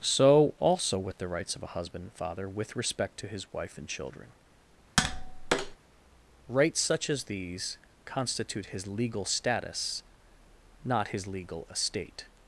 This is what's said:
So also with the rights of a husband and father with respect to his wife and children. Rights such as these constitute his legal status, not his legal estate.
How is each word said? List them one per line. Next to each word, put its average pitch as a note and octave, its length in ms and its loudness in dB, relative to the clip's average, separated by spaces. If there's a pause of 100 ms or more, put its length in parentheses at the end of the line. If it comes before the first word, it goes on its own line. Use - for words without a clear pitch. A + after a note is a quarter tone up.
So C#3+ 580 8
also E3+ 380 4
with F#2+ 220 -4
the F#2 80 -4
rights F2 280 -4
of - 60 -12
a - 160 -8
husband F2 260 -6
and F2+ 100 -12
father E2+ 360 -4
with G2 260 -4
respect - 440 -2
to - 80 -8
his G2 260 -8
wife E2 240 -6
and D2 100 -10
children. - 420 -8 (2250)
Rights C#3 340 4
such - 280 0
as C#3+ 160 0
these F#2 540 -6 (260)
constitute A2+ 640 -4
his F#2+ 200 -8
legal G#2+ 380 -2
status, - 760 -2 (840)
not A#2 240 2
his G2 180 -4
legal F2+ 480 -8
estate. - 560 -4 (180)